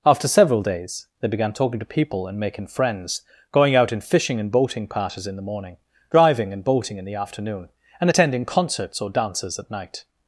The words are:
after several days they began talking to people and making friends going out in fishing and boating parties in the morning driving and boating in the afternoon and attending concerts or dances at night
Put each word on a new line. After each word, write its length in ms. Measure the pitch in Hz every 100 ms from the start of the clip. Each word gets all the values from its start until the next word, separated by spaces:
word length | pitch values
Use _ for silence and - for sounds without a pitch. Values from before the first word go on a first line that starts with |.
after 240 | 151 143 143
several 360 | - 185 113
days 420 | 101 87 90 - - _
they 80 | 117
began 260 | 107 110
talking 260 | 104 131 117
to 60 |
people 400 | 110 - 151 98
and 140 | 92 104
making 280 | 104 - 95
friends 540 | - 127 101 87 - _ _ _
going 240 | 143 143
out 160 | 131 117
in 100 | 110
fishing 380 | - 170 - 120
and 120 | 104
boating 360 | 123 131 117 101
parties 400 | 107 95 95 95
in 80 |
the 60 | 95
morning 340 | 98 104 92 87 _ _ _
driving 420 | 160 165 123 98
and 120 | 98
boating 340 | 95 131 - 101
in 80 |
the 80 | 95
afternoon 560 | 101 101 - 107 101 87 _ _ _
and 100 | 175
attending 380 | 165 160 127
concerts 560 | 120 - 175 - 92 -
or 100 | 101
dances 480 | 110 110 90 95 -
at 120 | -
night 340 | 104 90 - _ _